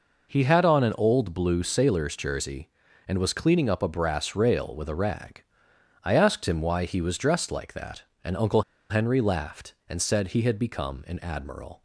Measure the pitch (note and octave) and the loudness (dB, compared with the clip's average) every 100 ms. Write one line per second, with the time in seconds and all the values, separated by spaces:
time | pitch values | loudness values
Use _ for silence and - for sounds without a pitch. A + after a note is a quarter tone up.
0 | _ _ _ C#3 C3 E3 F3+ D3 A#2 - | _ _ _ 0 4 4 6 4 4 4
1 | A2 B2+ G#2 E2+ F2 F2 F2 - C#3 F2+ | 4 4 0 0 2 2 0 2 2 2
2 | D2 - D2 C#2 C#2 C2+ - _ _ _ | -2 -6 -6 -4 -6 -10 -12 _ _ _
3 | - F#2 F#2 - D#3+ E3+ B2+ F2+ F2+ D#2+ | -4 0 0 0 2 4 2 0 -2 0
4 | E2 D2+ - F#2+ A#2+ E2 - D2+ D#2 D#2 | 0 0 -4 0 2 2 -2 -8 -6 -2
5 | G2+ - - - _ _ _ _ _ _ | -2 -4 -12 -20 _ _ _ _ _ _
6 | E2+ B2 G#3 - - E2 E2 F2 F2+ F#2 | 0 4 4 2 -2 0 0 -2 -2 -2
7 | E2+ F2 C3+ E3+ - C#2 - - - - | -2 0 0 0 -2 -8 -8 -12 -12 -14
8 | _ _ - F2+ G#2+ A2+ - _ _ A2 | _ _ -6 -2 4 2 2 _ _ 0
9 | A2+ C3 G#2 E2+ D2+ - - _ _ F2 | 2 2 2 0 -4 -12 -20 _ _ -6
10 | - G#2 G2 A#2+ A#2+ G#2 A#2 - C#2 C2 | 0 0 0 0 0 0 -4 -4 -6 -8
11 | D2 F2 E2+ D2 C#2 - - - | -8 -8 -6 -6 -8 -12 -14 -16